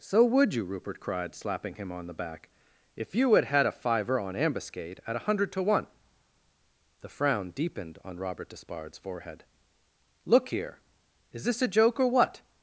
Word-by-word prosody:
"So 225 +4 +6
would 260 - +4
you," 115 -4 -1
Rupert 95 0 -7
cried, 90 -2 -5
slapping - - -5
him 100 -3 -8
on 90 -1 -9
the 85 - -10
back, 80 -2 -9 0.5
"if 110 - -8
you 245 +1 +6
had - - +5
had 140 0 +4
a - - +1
fiver 120 +2 0
on 95 -3 -6
Ambuscade 90 -2 -3
at 115 - -4
a - - -2
hundred 200 - 0
to 190 - -2
one." 210 +2 +2 1.2
The - - -12
frown 110 -11 0
deepened 110 - -5
on 95 -2 -11
Robert 90 -2 -7
Despard's 80 -2 -11
forehead. 90 -2 -11 0.8
"Look 255 +2 +5
here, 460 - -5 0.5
is - - -9
this 245 0 0
a 255 - +4
joke 225 +4 +4
or 260 - +5
what?" 250 0 +3
120 Hz, 180 wpm, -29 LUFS, -, 1.2 s, So